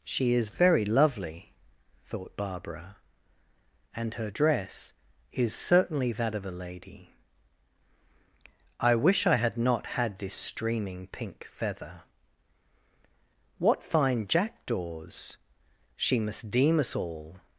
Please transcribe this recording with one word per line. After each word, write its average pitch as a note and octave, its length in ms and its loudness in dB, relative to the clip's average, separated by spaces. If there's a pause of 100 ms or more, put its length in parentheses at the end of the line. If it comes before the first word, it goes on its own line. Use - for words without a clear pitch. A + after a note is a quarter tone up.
"She B2 300 0
is A#2 160 2
very F3 340 4
lovely," G#2 680 0 (540)
thought - 280 -8
Barbara, F2+ 640 -8 (960)
"and A#2 200 -4
her A2 160 -6
dress A#2+ 640 -2 (400)
is A#2+ 200 0
certainly D3+ 600 2
that A2 220 -2
of G2 100 -4
a F2+ 100 -6
lady. F2+ 640 -12 (1600)
I A#2+ 160 6
wish D#3+ 320 4
I D3+ 80 6
had A2+ 220 0
not A#2+ 400 0
had A2+ 220 -2
this F#2+ 140 -6
streaming G2+ 720 -4
pink - 360 -10
feather. F2+ 600 -8 (1500)
What F3+ 260 2
fine C3 420 2
jackdaws F2 1080 -4 (600)
she - 200 2
must G#2+ 320 -2
deem C#3+ 300 4
us - 160 0
all!" E2+ 460 -6 (180)